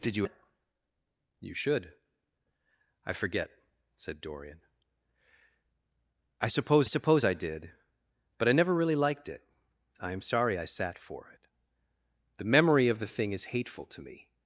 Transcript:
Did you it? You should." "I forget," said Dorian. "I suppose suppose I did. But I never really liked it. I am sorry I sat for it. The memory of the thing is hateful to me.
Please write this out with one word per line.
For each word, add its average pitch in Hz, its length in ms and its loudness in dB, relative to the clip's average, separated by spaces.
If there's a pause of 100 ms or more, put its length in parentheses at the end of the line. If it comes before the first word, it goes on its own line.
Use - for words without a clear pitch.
Did 107 160 -2
you 101 100 0
it? 98 120 -2 (1040)
You 95 140 -14
should." 127 400 -4 (1120)
"I 95 80 -6
forget," 90 380 -4 (440)
said 78 240 -12
Dorian. 73 420 -12 (1800)
"I 117 80 0
suppose 147 420 4
suppose 151 400 2
I 95 80 4
did. 80 400 -8 (640)
But 113 100 2
I 123 40 4
never 175 220 2
really 165 200 0
liked 143 340 0
it. 73 140 -12 (560)
I 92 140 -6
am 95 80 -6
sorry 117 380 0
I 82 80 -6
sat 87 320 -6
for - 320 -16
it. - 160 -20 (920)
The - 80 -8
memory 139 420 6
of 110 120 2
the 107 80 -4
thing 104 260 -2
is 95 120 -4
hateful - 420 -6
to - 160 -16
me. - 280 -18 (140)